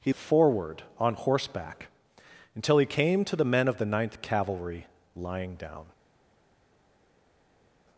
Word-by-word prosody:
He 135 - 0
forward 135 - +2 0.2
on 115 0 +1
horseback 135 +4 -3 0.7
until 150 +7 +3
he 140 - +5
came 155 +8 +2
to 195 - -4
the 155 - +2
men 125 0 +3
of 130 - 0
the 110 - -2
Ninth 105 +1 -3
Cavalry 90 -5 -4 0.3
lying 90 +1 -8
down. - - -14
115 Hz, 120 wpm, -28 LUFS, 95-140 Hz, 0.7 s, he